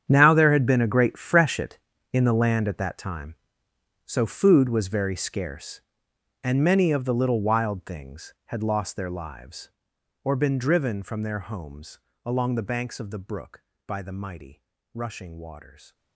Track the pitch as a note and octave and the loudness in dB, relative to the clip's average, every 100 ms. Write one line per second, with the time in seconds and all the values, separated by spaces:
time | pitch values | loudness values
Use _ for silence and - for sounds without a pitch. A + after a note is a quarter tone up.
0 | - C#3 D3 D#3+ D#3 D3 B2 B2 A2+ B2 | 4 8 8 8 6 6 4 2 4 4
1 | B2 - - E3+ D#3 - - - _ _ | 2 0 2 4 4 -2 -8 -12 _ _
2 | _ B2+ B2 A2+ A#2 A2+ G#2 F#2 F#2+ - | _ 2 2 4 2 0 -2 -4 -6 -6
3 | G2 E2 D2 - _ _ _ _ _ _ | -8 -8 -10 -16 _ _ _ _ _ _
4 | - - A2+ - G3 E3 B2+ A2+ F#2 G#2 | -6 -4 -4 2 6 6 6 0 -2 -2
5 | G2 F#2 - G#2 E2+ C#2 - - _ _ | -2 -4 -6 -6 -8 -10 -16 -18 _ _
6 | _ _ _ _ B2+ C3+ D#3 G3 F3 C#3+ | _ _ _ _ -2 2 2 4 2 0
7 | B2+ A#2+ B2+ A#2 G#2 A2+ A2 G2+ - E2 | 0 0 2 0 2 2 0 -4 -8 -10
8 | C2+ C#2+ - _ _ A2+ G#2+ G#2+ G2+ - | -10 -16 -18 _ _ -4 -2 -2 -2 -8
9 | F#2 F2+ D#2+ B1 B1+ - - _ _ _ | -6 -6 -8 -12 -18 -20 -20 _ _ _
10 | _ _ C3 C3+ C#3+ C3+ B2+ E3+ C3+ G2+ | _ _ -4 0 0 0 2 2 0 -4
11 | F#2+ G#2+ G#2+ G#2 F#2 G#2 D2+ C#2+ D2+ - | -6 -6 -4 -6 -6 -10 -10 -14 -18 -20
12 | _ _ A#2+ B2 B2 A#2+ G2+ A#2+ B2 - | _ _ -4 -2 0 -2 -4 -6 -6 -10
13 | G#2 G2+ F#2+ G2+ C2 - _ _ - G2+ | -10 -10 -8 -10 -10 -20 _ _ -10 -8
14 | F#2+ F#2+ G2 E2+ C2+ C2+ _ _ _ A#2 | -6 -8 -8 -10 -16 -20 _ _ _ -10
15 | A#2+ - F2+ E2 E2 D2+ C#2 C#2+ - _ | -10 -10 -14 -14 -14 -16 -20 -20 -20 _
16 | _ | _